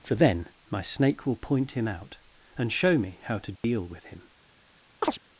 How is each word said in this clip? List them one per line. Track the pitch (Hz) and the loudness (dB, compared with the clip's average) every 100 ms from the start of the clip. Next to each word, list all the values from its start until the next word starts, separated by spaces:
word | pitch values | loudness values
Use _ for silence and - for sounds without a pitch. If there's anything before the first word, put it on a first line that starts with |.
For | - | -2
then | 113 143 85 85 - - | 4 4 4 -4 -16 -8
my | 101 | -6
Snake | - - 139 143 139 | -4 2 2 2 -2
will | 117 | -4
point | - 135 131 | 0 0 0
him | 127 113 | -2 -4
out | 87 104 - - - - - | -4 -10 -18 -20 -20 -14 -4
and | 120 | -2
show | - 185 160 | 2 4 2
me | 98 92 | 0 -8
how | - 107 | -6 -4
to | - | -4
deal | 98 117 117 87 | -4 -2 0 -4
with | 82 - | -12 -14
him." | 87 - - - - - - - - - 311 - | -18 -20 -20 -20 -20 -20 -20 -20 -2 0 0 -6